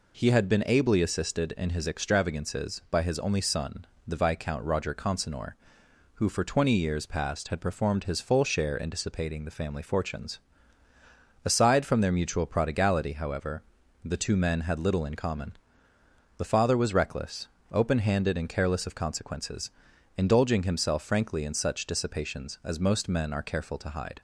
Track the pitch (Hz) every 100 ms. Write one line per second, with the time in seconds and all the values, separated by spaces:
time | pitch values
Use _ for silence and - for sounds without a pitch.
0 | _ - 120 120 95 104 - 127 127 98
1 | 85 - 82 - 82 - 92 85 78 -
2 | - 101 87 76 73 - 73 - _ 85
3 | 87 76 98 101 - 80 69 - - _
4 | - 82 85 82 - 73 69 78 78 73
5 | 98 92 - 69 52 - - _ _ _
6 | _ - 104 - 90 139 143 107 80 76
7 | - 80 71 71 - 87 87 - 107 101
8 | - 82 - 131 139 - 76 73 78 -
9 | - - 80 78 76 - 78 71 - 98
10 | 90 - - - _ _ _ _ _ _
11 | - - _ _ 107 - 117 139 139 117
12 | 95 90 85 87 80 87 80 73 98 85
13 | 69 71 76 69 - 78 _ _ _ _
14 | 82 87 - 98 87 82 82 80 90 92
15 | 73 78 85 76 69 - _ _ _ _
16 | _ _ _ _ - 110 117 123 117 95
17 | 80 - - - - _ _ 101 117 127
18 | 104 98 95 87 82 - 92 90 - -
19 | 80 - - 76 - - - _ _ _
20 | _ - 95 113 127 110 92 85 - 76
21 | - 104 110 80 76 - 80 - - 85
22 | - - 76 71 67 - - 82 92 107
23 | - 85 78 73 - 80 - 71 76 73
24 | 62 -